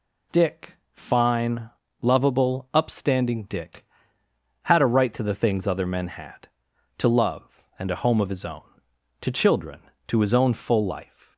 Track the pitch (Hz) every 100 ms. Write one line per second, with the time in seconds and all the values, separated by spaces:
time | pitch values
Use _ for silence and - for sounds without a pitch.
0 | _ _ _ 175 160 - - _ _ _
1 | - 120 120 120 117 117 113 _ _ _
2 | 120 127 139 127 127 127 - 147 160 -
3 | - 131 120 117 101 92 82 - _ _
4 | _ _ _ _ _ _ - 170 131 123
5 | 131 - 104 95 110 95 95 92 90 92
6 | 87 - 76 - - _ _ _ _ -
7 | 120 120 104 76 _ _ _ _ 95 90
8 | 123 113 95 95 87 73 _ _ _ _
9 | _ _ - - 208 120 78 71 _ _
10 | - 113 104 120 131 113 - 113 101 73
11 | - _ -